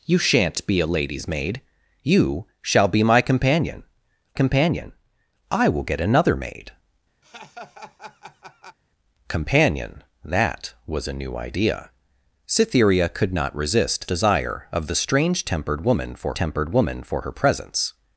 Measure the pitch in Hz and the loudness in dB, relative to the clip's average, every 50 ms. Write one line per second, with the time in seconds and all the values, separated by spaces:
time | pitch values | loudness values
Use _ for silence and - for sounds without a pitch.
0 | _ - 175 175 - - - 123 95 80 - - - - 101 90 80 80 85 80 | _ 2 2 2 4 4 4 4 4 2 0 -4 -2 0 2 2 2 2 0 0
1 | 71 69 73 65 - - 82 73 67 82 113 127 _ _ _ _ _ _ _ _ | 0 -2 -6 -8 -6 -4 -4 -4 -4 -4 -6 -6 _ _ _ _ _ _ _ _
2 | _ 139 185 196 110 67 71 85 - _ _ _ - - - 113 101 98 - 107 | _ 2 4 4 4 2 0 -4 -8 _ _ _ -8 2 4 4 4 4 4 2
3 | 107 113 113 123 120 - 131 127 - 131 147 170 123 78 - - - _ _ _ | 4 6 4 4 4 4 0 2 2 2 2 2 0 -4 -6 -12 -18 _ _ _
4 | _ _ _ _ _ _ _ - 135 131 - 135 151 175 120 76 - - - _ | _ _ _ _ _ _ _ 0 0 2 4 2 2 2 0 -2 -6 -12 -20 _
5 | _ _ _ _ _ _ _ _ _ _ - 202 247 185 87 71 67 - 80 - | _ _ _ _ _ _ _ _ _ _ -2 2 2 2 2 0 -2 -2 -2 -2
6 | 82 95 120 147 175 - - - 64 - - - - - - _ _ _ _ _ | 2 2 4 4 4 2 0 0 -4 -10 -12 -14 -18 -20 -20 _ _ _ _ _
7 | _ _ _ _ _ _ - 233 214 - _ 240 220 - _ 285 214 - _ _ | _ _ _ _ _ _ -20 -20 -20 -20 _ -20 -20 -18 _ -20 -20 -20 _ _
8 | 208 208 _ _ - 190 _ _ - 180 _ _ - 185 _ _ _ _ _ _ | -20 -20 _ _ -20 -20 _ _ -20 -20 _ _ -20 -20 _ _ _ _ _ _
9 | _ _ _ _ _ _ - 87 73 - 135 147 160 123 76 67 58 53 - - | _ _ _ _ _ _ -6 -6 -4 0 2 4 4 4 0 -2 -6 -10 -12 -18
10 | - _ _ _ - - 80 98 113 82 - - - - - _ _ - 78 73 | -20 _ _ _ -10 -4 0 0 0 0 -2 -8 -14 -18 -18 _ _ -6 -6 -6
11 | 69 71 69 69 69 65 62 60 58 60 62 90 107 101 58 - - - _ _ | -4 -6 -8 -8 -8 -8 -8 -8 -8 -6 -4 0 0 0 0 -2 -10 -18 _ _
12 | _ _ _ _ _ _ _ _ _ - - - 226 - - 127 110 101 95 90 | _ _ _ _ _ _ _ _ _ -4 0 0 0 2 4 4 4 6 4 4
13 | 87 85 - - 110 95 92 82 69 67 - 71 76 76 98 117 82 69 - - | 2 0 0 -2 -2 -2 0 -2 -4 -4 -4 -4 -4 0 0 0 0 0 -4 -8
14 | - - 92 80 95 107 98 78 64 58 50 - - _ - 85 78 73 85 - | -4 -6 -4 0 2 2 2 2 -2 -4 -8 -10 -10 _ -6 -4 -4 -2 -4 -4
15 | - - 135 135 156 175 180 - - - - 80 71 - 78 73 85 120 123 78 | -2 0 2 2 2 2 0 -2 -2 -2 -4 -2 -2 -2 -4 -2 0 0 0 0
16 | 62 62 62 - - 76 64 - 82 78 - 78 76 76 92 127 101 73 64 64 | -2 -6 -10 -6 -6 -6 -2 -2 -4 -2 -2 -4 -4 0 2 0 0 0 -2 -8
17 | - - - 67 - 69 - - - 143 - - - - - - - - _ _ | -8 -6 -6 -6 -6 -6 -6 0 0 0 0 0 -8 -8 -6 -6 -6 -6 _ _
18 | _ _ _ | _ _ _